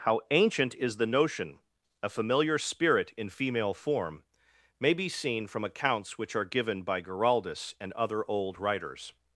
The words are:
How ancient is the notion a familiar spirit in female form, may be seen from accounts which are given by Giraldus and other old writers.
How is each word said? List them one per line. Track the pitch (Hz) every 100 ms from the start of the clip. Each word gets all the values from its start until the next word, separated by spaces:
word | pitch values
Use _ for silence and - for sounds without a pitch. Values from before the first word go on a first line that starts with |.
How | - 113 -
ancient | 151 214 - 127
is | - 127 107
the |
notion | 113 131 156 - 82 71 _ _ _ _
a | 101
familiar | - 110 135 156 151
spirit | - - 165 113 - -
in | 104
female | - 131 120 104
form, | 95 - 139 85 78 _ _ _ _ _ _
may | 135
be | 170 190
seen | - 139 113
from | 104 113
accounts | 104 - 143 113 95 -
which | 110
are | 110
given | 90 131 113 98
by | 90 92
Giraldus | 87 92 117 120 87 76 - -
and | 98
other | 107 113 110 107
old | 104 95 87
writers. | 101 101 78 65 - _ _